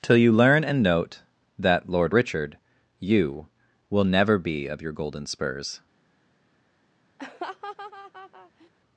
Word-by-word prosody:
Till 120 - +4
you 115 0 +6
learn 130 +7 +6
and 140 -3 -1
note 85 -3 0 0.4
that, 90 -1 +1
Lord 90 -2 -1
Richard, 80 - -1 0.4
you 80 -8 -1 0.4
will 100 -1 +1
never 100 +3 +3
be 80 -5 -6
of 75 +1 -10
your 80 -1 -9
golden 75 -2 -9
spurs." 70 +2 -7
90 Hz, 105 wpm, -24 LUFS, 75-110 Hz, 0.4 s, you